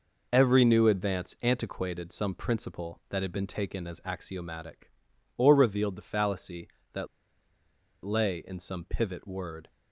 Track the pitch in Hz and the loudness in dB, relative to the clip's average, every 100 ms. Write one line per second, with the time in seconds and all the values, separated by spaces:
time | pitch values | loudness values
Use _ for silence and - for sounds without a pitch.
0 | _ _ _ 127 131 131 120 113 110 98 | _ _ _ 4 6 6 6 6 6 4
1 | 101 95 85 - 120 123 107 - 113 87 | 0 -2 -4 -4 -2 0 -4 -4 -6 -6
2 | 85 - 101 90 - 113 - - 85 87 | -8 -4 -4 -2 -2 -2 -2 -8 -10 -10
3 | _ 98 95 98 98 - 98 95 85 82 | _ -4 -4 -4 -6 -4 -4 -4 -8 -8
4 | 92 90 - 92 85 82 82 - _ _ | -8 -8 -8 -8 -8 -10 -12 -18 _ _
5 | _ _ _ - 131 143 120 101 104 95 | _ _ _ 4 6 6 6 2 -2 -4
6 | - 104 104 95 - 87 85 _ _ 95 | -6 -2 0 -2 -8 -12 -12 _ _ -10
7 | 90 _ _ _ _ _ _ _ _ _ | -10 _ _ _ _ _ _ _ _ _
8 | 98 110 107 85 - 90 - 90 85 - | -4 0 0 -2 -8 -10 -6 -8 -2 0
9 | 107 90 - 95 90 80 78 _ _ | 0 -2 -8 -8 -6 -10 -14 _ _